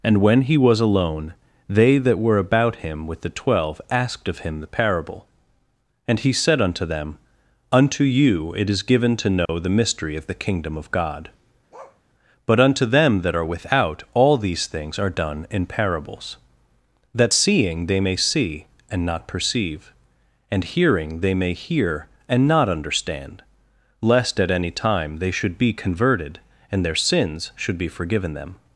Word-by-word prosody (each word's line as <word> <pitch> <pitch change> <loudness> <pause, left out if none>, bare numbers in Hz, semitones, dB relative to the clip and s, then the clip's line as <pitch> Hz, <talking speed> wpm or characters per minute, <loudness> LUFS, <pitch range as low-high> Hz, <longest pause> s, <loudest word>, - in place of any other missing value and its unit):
And 105 -3 +4
when 110 +6 +6
he 155 +4 +2
was 120 -5 +5
alone, 85 -8 0 0.4
they 115 +7 +6
that 125 -4 +2
were 110 -1 +3
about 115 +4 +1
him 80 -5 -9
with 80 - -10
the - - -6
twelve 75 -1 -1
asked 125 -1 -2
of - - -5
him 80 -2 -8
the 80 - -12
parable. - - -3 0.8
And 115 -2 +1
he 130 +3 +1
said 155 +5 +3
unto 90 -1 -1
them: 75 -2 -7 0.5
"Unto 135 +3 +4
you 125 - +2
it 105 -1 -2
is 100 -2 +1
given 120 +2 +2
to 110 -1 -1
know 85 -3 -1
the 90 - -4
mystery 105 -7 0
of 80 - -10
the - - -6
kingdom 80 -6 -5
of 75 - -12
God: - - -4 1.2
but 115 +1 +4
unto 135 0 +5
them 135 - +4
that 85 -1 -2
are 85 - -1
without, 85 +1 -1
all 140 +4 +6
these 95 -8 -3
things 80 +3 -9
are 100 -1 -1
done 80 -1 -5
in 90 -4 -3
parables: 85 - -5 0.8
that 120 -1 +4
seeing 85 - +3
they 95 -1 +1
may 95 -1 0
see, 80 -3 0 0.2
and 90 -2 -3
not 85 0 -5
perceive; 90 -3 -3 0.6
and 100 -2 -1
hearing 85 - 0
they 95 +1 0
may 90 -1 -1
hear, 85 - -3 0.2
and 125 +2 +3
not 155 -6 +4
understand; 75 -4 -4 0.6
lest 125 +1 +2
at 95 -1 +2
any 90 -2 -1
time 85 -6 -2
they 95 +3 -3
should 85 -1 -3
be 120 -2 +2
converted, 95 -5 -1 0.3
and 95 -3 -1
their 80 -1 -2
sins 80 0 0
should - - -4
be 85 -2 -4
forgiven 85 0 -4
them." 75 - -13
95 Hz, 170 wpm, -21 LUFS, 80-115 Hz, 1.2 s, when